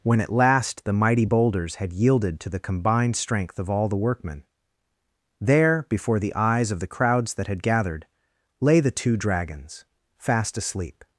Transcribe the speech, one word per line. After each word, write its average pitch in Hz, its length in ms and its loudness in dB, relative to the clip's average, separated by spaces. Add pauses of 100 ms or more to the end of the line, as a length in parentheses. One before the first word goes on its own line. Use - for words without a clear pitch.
When 113 180 2
at - 120 -4
last 127 500 2
the 104 100 -2
mighty 110 320 2
boulders 101 520 0
had 90 180 -6
yielded 104 460 2
to - 100 -10
the 92 100 -6
combined 113 560 0
strength 101 440 -4
of 90 100 -6
all 104 200 0
the 101 80 -2
workmen, 95 460 -4 (960)
there, 156 460 2
before 110 320 0
the 98 140 -4
eyes 113 360 0
of 92 100 -4
the 90 80 -6
crowds 120 480 0
that 95 120 -6
had 98 140 -6
gathered, 101 440 0 (540)
lay 156 220 6
the 135 100 2
two 117 240 0
dragons, 87 680 -6 (320)
fast 113 400 -2
asleep. - 460 -8 (140)